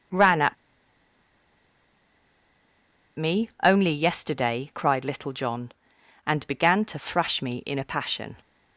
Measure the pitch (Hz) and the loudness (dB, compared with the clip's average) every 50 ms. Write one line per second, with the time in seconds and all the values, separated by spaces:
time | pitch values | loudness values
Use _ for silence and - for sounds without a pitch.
0 | _ _ 185 185 202 190 175 156 147 - - _ _ _ _ _ _ _ _ _ | _ _ 2 4 4 6 6 4 2 0 0 _ _ _ _ _ _ _ _ _
1 | _ _ _ _ _ _ _ _ _ _ _ _ _ _ _ _ _ _ _ _ | _ _ _ _ _ _ _ _ _ _ _ _ _ _ _ _ _ _ _ _
2 | _ _ _ _ _ _ _ _ _ _ _ _ _ _ _ _ _ _ _ _ | _ _ _ _ _ _ _ _ _ _ _ _ _ _ _ _ _ _ _ _
3 | _ _ _ 156 156 160 175 208 233 220 _ - - 180 196 196 196 170 151 143 | _ _ _ -4 -2 0 0 0 -2 -4 _ 2 4 6 6 6 4 2 2 2
4 | 160 175 - - - - 151 - 127 117 117 123 135 143 _ - - 151 135 131 | 0 0 0 0 -4 -4 -2 -2 0 -2 -2 -4 -8 -10 _ -2 0 0 0 0
5 | 127 139 135 - - 147 131 - 135 120 117 120 123 120 - _ _ _ _ _ | -2 -6 -8 -6 -8 -8 -6 -4 -4 -4 -4 -4 -8 -12 -14 _ _ _ _ _
6 | _ _ _ _ _ 139 156 147 - - 143 - - 170 180 208 214 - - 147 | _ _ _ _ _ -2 -2 -2 -2 -4 -4 2 2 4 4 2 0 -2 -6 -10
7 | - - - - - - - - - 123 123 123 - - 143 139 135 - - 151 | -10 -2 -2 -2 0 0 -2 -4 -4 -4 -6 -6 -6 -6 -6 -6 -6 -4 -6 -6
8 | - - - - 110 110 113 - _ _ _ _ _ _ _ | -4 -4 -6 -6 -8 -12 -12 -16 _ _ _ _ _ _ _